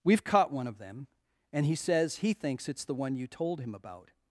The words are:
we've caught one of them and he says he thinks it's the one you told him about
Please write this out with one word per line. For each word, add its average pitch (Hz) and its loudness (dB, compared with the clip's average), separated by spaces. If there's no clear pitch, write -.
we've 214 6
caught 196 4
one 131 -4
of 110 -10
them 107 -12
and 147 0
he 156 2
says 165 2
he 214 0
thinks 139 -6
it's - -8
the 143 -4
one 135 -4
you 127 -6
told 165 -4
him 117 -8
about 90 -18